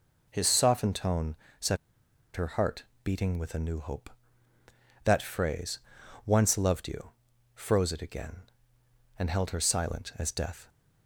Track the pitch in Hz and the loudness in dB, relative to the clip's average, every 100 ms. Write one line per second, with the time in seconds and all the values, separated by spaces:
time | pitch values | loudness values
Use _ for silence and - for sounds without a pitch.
0 | _ _ _ 104 95 - 127 123 107 92 | _ _ _ -2 2 4 4 4 0 0
1 | 92 87 80 76 - _ - 95 _ _ | 0 0 0 -6 -16 _ -2 -2 _ _
2 | _ _ _ - 85 - 98 - - _ | _ _ _ -6 -4 0 -2 -2 -20 _
3 | - 95 95 87 82 87 80 80 - 69 | -4 -2 0 -2 -4 -4 -2 -4 -6 -10
4 | - - _ _ _ _ - _ _ - | -12 -20 _ _ _ _ -20 _ _ -4
5 | - 101 - - 85 - - - - - | 2 2 2 -2 -2 -2 -6 -10 -14 -20
6 | - - - 107 107 - 95 87 - - | -20 -12 2 4 6 4 2 2 -2 -10
7 | - _ _ _ _ - - 104 87 82 | -12 _ _ _ _ -18 2 4 4 -2
8 | 82 67 76 82 - _ _ _ _ _ | -8 -10 -10 -12 -18 _ _ _ _ _
9 | _ - 87 95 92 85 - 92 85 82 | _ -4 0 0 0 0 0 0 -2 -4
10 | - - 85 - 82 - - _ _ _ | -10 -6 -4 -2 -4 -6 -20 _ _ _